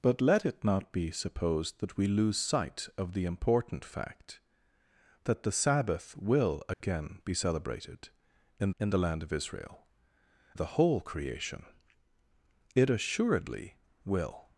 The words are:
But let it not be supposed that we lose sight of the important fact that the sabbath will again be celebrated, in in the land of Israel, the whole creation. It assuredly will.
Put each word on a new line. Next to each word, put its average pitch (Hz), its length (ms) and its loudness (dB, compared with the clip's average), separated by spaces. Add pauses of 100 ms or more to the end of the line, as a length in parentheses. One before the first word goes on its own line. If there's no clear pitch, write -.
But 123 180 4
let 170 260 4
it - 180 -2
not 98 280 0
be 82 200 -2
supposed 80 680 -2
that - 160 -6
we 98 120 2
lose 104 300 2
sight - 500 -2 (100)
of 90 160 -4
the 92 120 0
important 87 600 0
fact - 540 -12 (880)
that - 180 0
the 107 80 2
sabbath 131 680 0
will 104 500 2
again - 560 -4
be 92 120 -2
celebrated, - 760 -4 (500)
in 98 200 2
in 104 120 0
the 98 80 4
land 85 260 2
of 78 80 -8
Israel, - 560 -8 (640)
the - 240 -4
whole 160 240 4
creation. - 640 -8 (1080)
It 131 140 6
assuredly 113 840 0 (300)
will. 92 400 -4 (120)